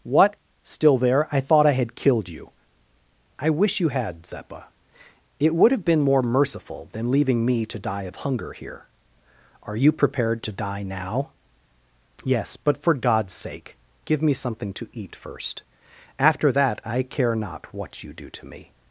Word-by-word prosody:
"What! -, -, +4 dB, 0.3 s
still 150 Hz, -4 st, +3 dB
there? 130 Hz, +5 st, +2 dB
I 140 Hz, -, +1 dB
thought 150 Hz, +3 st, +4 dB
I 145 Hz, -, +5 dB
had 125 Hz, -3 st, -2 dB
killed 115 Hz, -9 st, +1 dB
you." 80 Hz, -3 st, -14 dB, 0.8 s
"I 155 Hz, +4 st, 0 dB
wish 200 Hz, +6 st, +1 dB
you 165 Hz, -4 st, +1 dB
had, 110 Hz, -, -5 dB
Zeppa. -, -, -13 dB, 0.7 s
It 155 Hz, +2 st, +3 dB
would 170 Hz, +8 st, +6 dB
have 240 Hz, -9 st, -1 dB
been 165 Hz, -3 st, +3 dB
more 135 Hz, -2 st, +3 dB
merciful 130 Hz, -1 st, -1 dB
than 115 Hz, +3 st, -4 dB
leaving 130 Hz, -4 st, +2 dB
me 120 Hz, -3 st, 0 dB
to -, -, -7 dB
die 100 Hz, 0 st, -6 dB
of 90 Hz, -, -11 dB
hunger 130 Hz, -4 st, -5 dB
here." -, -, -14 dB, 0.7 s
"Are 105 Hz, -, -9 dB
you 140 Hz, +7 st, +5 dB
prepared 120 Hz, -7 st, -1 dB
to 105 Hz, -4 st, +1 dB
die 100 Hz, 0 st, -5 dB
now?" 95 Hz, +7 st, -5 dB, 0.9 s
"Yes, 130 Hz, -5 st, -1 dB
but 145 Hz, -1 st, -1 dB
for 170 Hz, -2 st, +3 dB
God's 110 Hz, -7 st, +1 dB
sake -, -, +1 dB, 0.3 s
give 155 Hz, 0 st, -1 dB
me 150 Hz, -2 st, +4 dB
something 115 Hz, -6 st, -1 dB
to -, -, -7 dB
eat -, -, -11 dB
first. -, -, -5 dB, 0.6 s
After 150 Hz, +1 st, +3 dB
that 135 Hz, -5 st, +1 dB
I 120 Hz, +3 st, -2 dB
care 125 Hz, -3 st, -1 dB
not 105 Hz, -7 st, -7 dB
what -, -, -10 dB
you -, -, -13 dB
do -, -, -15 dB
to -, -, -14 dB
me." -, -, -17 dB
130 Hz, 175 wpm, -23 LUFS, 110-145 Hz, 0.9 s, would